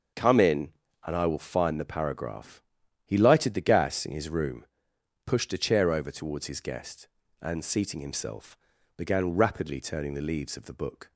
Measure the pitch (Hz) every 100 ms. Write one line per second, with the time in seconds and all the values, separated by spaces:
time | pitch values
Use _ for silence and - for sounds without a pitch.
0 | _ - 117 127 92 73 76 _ _ _
1 | - 87 85 76 - 92 85 78 73 80
2 | 76 69 62 52 - - _ _ _ _
3 | _ 98 117 160 127 98 85 104 71 -
4 | - 73 78 80 73 62 - _ _ _
5 | _ _ - 120 - 92 - 107 90 80
6 | 69 - 78 73 - 69 - 62 - -
7 | - _ _ _ 80 82 - 110 98 78
8 | 71 - 55 55 - - _ _ _ -
9 | 87 95 92 85 110 - 80 69 - 78
10 | 73 71 76 80 71 - - - 69 -
11 | -